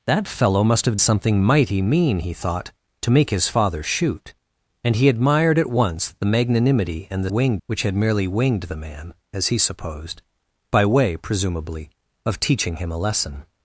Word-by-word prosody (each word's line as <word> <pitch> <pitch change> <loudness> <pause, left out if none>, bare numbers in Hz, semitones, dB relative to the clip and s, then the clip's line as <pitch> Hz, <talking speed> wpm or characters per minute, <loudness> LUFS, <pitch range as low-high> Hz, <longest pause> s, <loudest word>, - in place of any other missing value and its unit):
That 205 0 +1
fellow 100 +1 +1
must 115 +1 +3
have 120 -5 0
something 100 +1 +3
mighty 110 -4 +3
mean, 135 - +1
he 85 0 -6
thought, - - -6 0.3
to 120 - -1
make 145 +1 +4
his 95 -5 +1
father 100 -10 0
shoot; - - -3 0.5
and 120 -1 +2
he 135 +5 +4
admired 150 +6 +3
at 165 - 0
once 90 -9 -1
the 100 - -3
magnanimity 115 -6 +1
and 95 0 -4
the 95 - -3
winged 110 0 -1
which 110 - -3
had 100 -2 -2
merely 105 -2 0
winged 110 0 -1
the 85 -3 -9
man, 80 +2 -13 0.2
as 95 -2 0
he 120 - 0
supposed, 85 -1 -3 0.5
by 105 - +4
way, 110 -7 +2
presumably, 85 -6 -5 0.3
of - - -3
teaching 85 -2 0
him 85 -2 -7
a 80 - -6
lesson. 85 -8 -2
100 Hz, 180 wpm, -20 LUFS, 85-120 Hz, 0.5 s, make